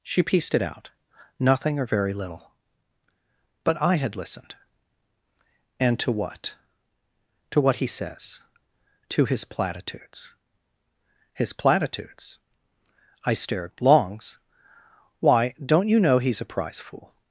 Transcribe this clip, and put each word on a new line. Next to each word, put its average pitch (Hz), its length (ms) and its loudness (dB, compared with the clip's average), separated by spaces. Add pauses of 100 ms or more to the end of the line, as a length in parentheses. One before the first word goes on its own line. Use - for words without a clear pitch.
She - 200 0
pieced - 320 2
it 120 60 0
out. 80 280 -8 (500)
"Nothing 135 400 0
or 131 60 -4
very 101 280 -2
little. 92 380 -10 (1120)
But 160 180 -2
I 175 160 2
had 120 180 -4
listened." - 400 -10 (1200)
"And 123 200 2
to - 120 -2
what?" - 440 -6 (960)
"To 147 100 2
what 135 160 2
he 131 100 -2
says. - 560 -6 (680)
To 139 160 2
his 139 180 -2
platitudes." - 920 -8 (1000)
"His - 200 -2
platitudes?" - 880 -2 (840)
I 120 100 0
stared. 90 460 0
"Long's?" 117 600 2 (800)
"Why, 123 340 4 (100)
don't 156 240 4
you 220 120 4
know 147 200 6
he's 123 220 0
a - 40 -6
prize - 340 -6
fool?" - 340 -16 (180)